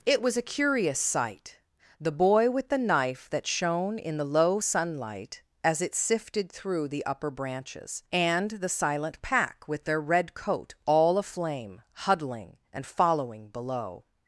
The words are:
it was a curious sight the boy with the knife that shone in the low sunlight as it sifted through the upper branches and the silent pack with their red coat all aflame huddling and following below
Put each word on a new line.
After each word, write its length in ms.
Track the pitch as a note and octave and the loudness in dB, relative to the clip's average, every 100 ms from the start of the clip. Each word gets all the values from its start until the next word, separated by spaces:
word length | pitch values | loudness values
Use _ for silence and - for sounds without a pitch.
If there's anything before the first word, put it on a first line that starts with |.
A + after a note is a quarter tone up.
it 160 | - C4+ | 2 2
was 140 | A#3+ | 2
a 60 | A#3+ | 0
curious 580 | A#3 - C#4+ C4+ E3+ C3 | -4 0 2 2 0 0
sight 600 | - D3+ A#2 G2 - - _ _ _ _ | -2 0 -2 -6 -18 -20 _ _ _ _
the 120 | D#3 | -6
boy 380 | D3 F#3 G#3+ A#3+ | 2 6 6 4
with 200 | B3+ C4 | 2 -2
the 100 | C#4 | -2
knife 500 | A#3 D#3 B2+ B2+ - | 2 2 2 -4 -6
that 160 | D3 | -6
shone 540 | - - F3 E3+ F#3+ A3 | -4 -2 0 0 -2 -4
in 180 | - D3+ | -6 -4
the 80 | |
low 340 | C#3+ D3+ E3 G3+ | 0 4 4 4
sunlight 840 | - F#3+ E3+ D3+ A2+ G2+ A2+ - _ _ | 0 0 -2 -6 -8 -10 -12 -16 _ _
as 160 | D#3+ D#3+ | 0 0
it 160 | F3+ - | -2 -2
sifted 560 | - A3+ - G#3+ F#3 | 0 -2 0 -6 -6
through 340 | - G3 F3 C#3+ | -8 -4 -2 -2
the 180 | C#3+ | -4
upper 260 | - C#3 D3+ | -4 -4 -6
branches 760 | C3 C3+ C3 C3+ - - - _ | -4 -6 -6 -10 -16 -12 -14 _
and 400 | F3+ E3+ E3+ G#3 | 0 2 2 -2
the 160 | G#3+ F#3 | -4 -4
silent 520 | - D#3 D3 D#3 - | 0 0 0 -4 -8
pack 460 | - C4 C#3+ - - | -2 0 0 -6 -8
with 160 | D3+ | -6
their 180 | - D#3 | -2 -2
red 320 | D3 F3 E3+ | 2 2 2
coat 420 | - - C#3+ B1+ - | -6 -4 -4 -4 -8
all 340 | - D#3 D#3+ F#3+ | 4 6 6 4
aflame 640 | G3+ F3+ E3+ C#3 G#2+ F#2+ _ | -2 -4 -4 -4 -8 -16 _
huddling 680 | - - F#3+ C#3 A#2+ F2+ - _ | -6 2 2 0 -8 -12 -20 _
and 140 | - C3+ | -12 -8
following 600 | - F3 D#3+ B2 A2 G#2+ | 2 4 4 -2 -10 -12
below 560 | A#2+ B2 B2+ G#2 F2+ _ _ | -10 -6 -6 -6 -12 _ _